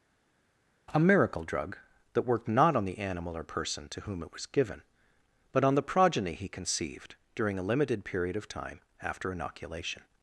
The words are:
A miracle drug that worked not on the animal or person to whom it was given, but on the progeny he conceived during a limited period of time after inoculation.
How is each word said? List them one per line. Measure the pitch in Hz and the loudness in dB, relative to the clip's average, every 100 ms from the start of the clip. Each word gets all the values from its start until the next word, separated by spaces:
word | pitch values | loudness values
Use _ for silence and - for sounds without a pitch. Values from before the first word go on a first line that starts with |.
| _ _ _ _ _ _ _ _ - | _ _ _ _ _ _ _ _ 0
A | 156 | 4
miracle | 170 196 110 - | 6 6 4 0
drug | 82 71 80 - _ _ _ | -4 -4 -4 -10 _ _ _
that | 120 | 0
worked | 120 117 - | 2 0 2
not | 110 165 | 4 6
on | 135 | 4
the | 95 95 | 0 -4
animal | 101 87 85 82 | -4 -4 -6 -8
or | |
person | 76 - 78 - 73 | -6 -6 -4 -8 -10
to | - | -10
whom | - 92 | -8 -8
it | 78 | -8
was | - - | -12 -2
given, | 143 113 - _ _ _ _ _ _ _ | 0 0 -4 _ _ _ _ _ _ _
but | 135 | 2
on | 135 | 4
the | 139 | 2
progeny | 135 185 185 143 92 | 2 4 4 4 -4
he | 78 95 | -6 -10
conceived | - 87 - 80 65 - - _ | -8 -6 -4 -4 -8 -16 -20 _
during | - 107 95 | -2 -2 0
a | |
limited | 92 127 131 113 | 0 0 0 -2
period | - 95 90 | -2 -2 -2
of | 87 - | -4 -6
time | - 67 - _ _ | -10 -10 -12 _ _
after | 85 - 95 | -8 -4 -6
inoculation. | 87 69 - 78 82 82 - _ _ | -4 -8 -8 -10 -8 -8 -10 _ _